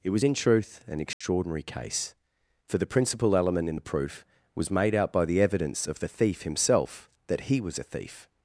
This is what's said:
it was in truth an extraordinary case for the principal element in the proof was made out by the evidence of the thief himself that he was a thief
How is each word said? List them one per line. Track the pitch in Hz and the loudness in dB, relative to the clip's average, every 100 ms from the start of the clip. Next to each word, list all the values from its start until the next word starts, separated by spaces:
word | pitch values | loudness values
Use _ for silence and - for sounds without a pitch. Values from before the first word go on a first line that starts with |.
it | 92 | 0
was | 104 | 2
in | 143 | 2
truth | 139 123 110 104 - - | 2 4 4 2 -14 -8
an | 78 | -6
extraordinary | 76 - - 90 87 78 | -6 -6 -2 0 0 -6
case | - 64 60 - - _ _ _ _ _ - | -6 -10 -6 -6 -6 _ _ _ _ _ -4
for | 92 | -2
the | 90 | 2
principal | 131 127 113 113 | 2 2 0 2
element | 95 90 87 85 | 4 2 0 -2
in | |
the | 80 | -4
proof | - 78 71 - - _ _ | -4 -4 -4 -8 -20 _ _
was | - 85 | -6 -2
made | 95 107 | 0 2
out | 104 95 | 2 2
by | 92 | 2
the | 82 90 | 2 4
evidence | 101 98 76 - - | 4 2 -2 -4 -6
of | 76 | -6
the | 85 | -6
thief | - 110 87 | 0 0 0
himself | - 73 - 117 65 - - _ - | -6 -2 2 2 2 -10 -20 _ -6
that | 90 | -6
he | - 135 | 0 0
was | 92 71 | 0 -8
a | |
thief | 64 - 50 - - _ | -8 -10 -10 -16 -20 _